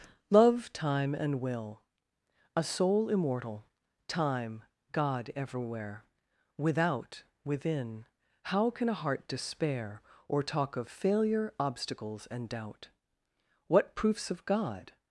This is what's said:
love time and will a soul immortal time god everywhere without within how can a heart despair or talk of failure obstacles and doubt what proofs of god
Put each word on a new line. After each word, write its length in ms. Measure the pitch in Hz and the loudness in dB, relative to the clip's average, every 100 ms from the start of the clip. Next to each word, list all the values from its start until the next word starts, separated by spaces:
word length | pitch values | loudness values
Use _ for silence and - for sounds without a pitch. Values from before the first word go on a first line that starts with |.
| - _ _ | -20 _ _
love 420 | 208 233 240 - | 8 8 6 -6
time 400 | - 151 139 139 | -4 0 0 0
and 280 | 147 151 139 | 0 -2 -2
will 420 | 127 120 107 107 _ _ _ _ _ _ _ | -2 -4 -8 -14 _ _ _ _ _ _ _
a 80 | - | -2
soul 460 | 156 - 185 202 220 | -2 0 2 4 2
immortal 560 | 208 151 123 120 107 - _ _ _ - | 2 2 0 -4 -10 -14 _ _ _ -8
time 560 | 175 147 131 113 110 - _ _ | 0 2 0 -4 -8 -16 _ _
god 400 | - 147 127 110 | 0 0 0 -4
everywhere 720 | 135 139 127 117 113 104 107 _ _ _ _ _ - | -8 -6 -4 -4 -6 -8 -10 _ _ _ _ _ -2
without 680 | 156 151 170 127 - - - _ | 0 2 2 0 -6 -18 -20 _
within 600 | 143 143 160 151 117 110 113 _ _ _ | -4 -2 0 -2 -4 -8 -14 _ _ _
how 260 | - 190 233 | -2 2 2
can 180 | 233 233 | 2 -2
a 60 | |
heart 320 | 196 156 135 - | 0 -2 -2 -4
despair 760 | 131 - - 156 131 107 107 - - - | -6 -6 -2 -2 -2 -6 -12 -18 -20 -2
or 140 | 143 | -2
talk 340 | 147 156 139 | 0 -2 -2
of 120 | 131 117 | -4 -8
failure 680 | - 190 208 220 220 220 - | -2 0 2 2 0 -2 -2
obstacles 680 | 143 123 - 127 107 107 - | -2 -2 -8 -8 -8 -8 -8
and 220 | 120 113 | -8 -6
doubt 400 | 117 107 - - _ _ _ _ _ _ _ _ | -6 -8 -12 -20 _ _ _ _ _ _ _ _
what 260 | 165 - | 2 2
proofs 380 | - 214 214 - | 0 0 2 -4
of 120 | 180 | -8
god 480 | - 208 170 95 - _ _ | 0 0 0 -6 -12 _ _